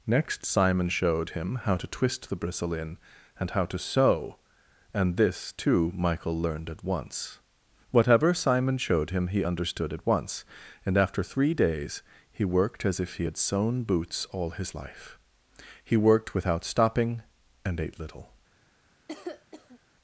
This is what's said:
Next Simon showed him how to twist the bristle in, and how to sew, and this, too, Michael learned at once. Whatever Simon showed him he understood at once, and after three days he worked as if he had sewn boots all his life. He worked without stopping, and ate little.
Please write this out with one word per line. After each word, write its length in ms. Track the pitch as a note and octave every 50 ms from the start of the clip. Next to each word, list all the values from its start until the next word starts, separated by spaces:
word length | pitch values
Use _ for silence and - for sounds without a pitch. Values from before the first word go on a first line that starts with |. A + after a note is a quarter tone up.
| _
Next 380 | A2 A2+ C#3 D#3+ - - - -
Simon 440 | - - G#2 F#2+ F#2 F#2 F#2 F2+ F2
showed 420 | - - F#2 E2+ D#2+ E2 E2 E2+
him 240 | - E2 E2 F#2 B2+ B2 -
how 140 | A2+ F#2+
to 100 | F2+ -
twist 420 | - - - B2+ B2+ - - - -
the 60 | -
bristle 380 | F2 - F2+ F2 - F2+ F2 E2+
in, 240 | D#2+ D#2+ D#2+ E2 - _ - - - - _ _ -
and 120 | F#2 F2+
how 140 | - G2+ F2+
to 120 | - -
sew, 600 | F2+ - - - C3 C3+ A#2+ F#2 D#2+ C#2 - - _ _ _ _ _ _ _ _ _ _ _ -
and 220 | G#2 F#2+ F2+ F2
this, 360 | G2+ A2 F#2 F2 - - -
too, 400 | - - - D3 B2+ F#2 E2 E2+ F2
Michael 460 | F2 F2+ F2 E2 - - E2 E2 E2
learned 300 | E2 E2 D#2+ D#2+ D#2+ E2
at 140 | D#2+ - -
once. 560 | F2+ F#2 D#2 A#1+ - - - - - - - _ _ _ _ _ _ _ _ _ _
Whatever 420 | - A#2+ A2 B2 A#2+ A2+ D3+ E3+ F3
Simon 440 | - - C#3+ B2+ B2+ B2+ C3 C3+
showed 340 | B2+ - - F#2 D#2+ D2+ D#2
him 160 | F2+ F#2 F2+
he 180 | F2+ G2 G2+ E2
understood 500 | F2 F2 E2 F2 - - - E2 D2+ D#2
at 120 | D#2+ -
once, 380 | A#2 A2 E2+ A#1 - - - - _ - - - - - _ _
and 120 | G2 F#2
after 260 | G2 G2 - - - F2+
three 300 | - - C3 C#3 D3+ E3
days 480 | C#3 G#2+ E2 D#2+ D2+ D2 C2 - - _ _ - - _ _
he 140 | _ - G#2
worked 400 | F#2 F2+ F2+ G2 G#2+ - - -
as 140 | G2+ F2+ -
if 160 | F2+ - -
he 100 | - E2+
had 140 | D#2+ D#2+
sewn 460 | - - - G2+ G2 G#2 A2+ B2 B2+ A#2
boots 420 | A2+ - - A2 - - - -
all 260 | - - F#2+ F2 E2
his 240 | - - F#2 - -
life. 420 | D2+ C#2 C2 - - - - - _ _ _ _ _ _ _ _ - - - - - _
He 140 | - A#2+
worked 380 | A2 G#2 A2 A2 A2 - - -
without 280 | F#2+ - F#2 E2+ E2 -
stopping, 600 | - - - A2+ A2+ - B2+ A#2 A#2 A#2+ A#2 - _ _ _ _ _ _ _ _
and 140 | G2 F2 D#2+
ate 200 | D#2+ - - -
little. 380 | D#2+ D2+ - B1+ - - - _ _ _ _ _ _ _ _ _ _ _ _ _ _ - D#4 - - F4 D4 - _ _ - - _ _ B3 _ _ _ _ _